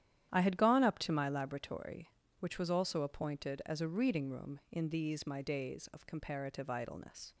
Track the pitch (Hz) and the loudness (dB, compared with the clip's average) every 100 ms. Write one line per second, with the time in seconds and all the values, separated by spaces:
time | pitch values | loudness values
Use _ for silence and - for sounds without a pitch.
0 | _ _ _ 185 185 185 220 262 247 - | _ _ _ 4 4 8 8 8 6 4
1 | - 156 139 143 135 139 - - - - | 0 2 2 0 -2 -6 -6 -8 -6 -10
2 | - _ _ _ 175 - 170 175 185 165 | -14 _ _ _ -6 -2 0 2 2 0
3 | 143 - 151 143 143 139 - 156 160 180 | -2 -2 -4 -2 -4 -6 -4 -2 0 2
4 | 262 170 135 127 113 143 _ 165 160 165 | 2 2 -2 -4 -6 -10 _ -2 0 0
5 | 156 151 - 139 139 143 131 135 - - | 0 -2 -4 -4 -2 -2 -2 -6 -10 -14
6 | - 156 - 143 139 - 131 123 117 - | -10 -8 -4 -4 -4 -6 -4 -2 -4 -8
7 | - - - _ | -12 -14 -16 _